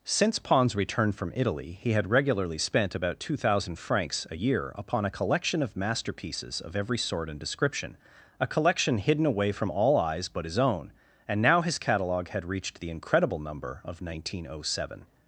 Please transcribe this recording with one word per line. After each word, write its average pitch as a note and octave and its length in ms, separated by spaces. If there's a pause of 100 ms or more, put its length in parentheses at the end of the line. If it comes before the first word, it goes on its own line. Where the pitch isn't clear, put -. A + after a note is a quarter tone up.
Since - 360
Pons B2+ 360
returned G#2 380
from F#2+ 220
Italy, F2 440
he A#2+ 120
had G2+ 180
regularly G2+ 480
spent G2+ 380
about F2 240
two - 180
thousand G2+ 380
francs F2+ 560
a E2 40
year E2+ 440
upon G#2 280
a G2 60
collection D3+ 500
of B2 140
masterpieces F#2 880
of E2+ 160
every G#2+ 200
sort E2 320
and D2 100
description, D#2 580 (420)
a C3+ 80
collection D#3 520
hidden D3+ 280
away G2+ 240
from F#2+ 220
all A#2+ 240
eyes E2+ 320
but E2+ 160
his E2 140
own; G#2+ 340 (340)
and G#2+ 160
now E3 200
his E3 160
catalogue F2+ 500
had F2+ 160
reached F#2 340
the E2+ 120
incredible F#2 500
number C#2+ 420
of F2+ 180
nineteen E2 460
oh D2 160
seven. G#1+ 420 (240)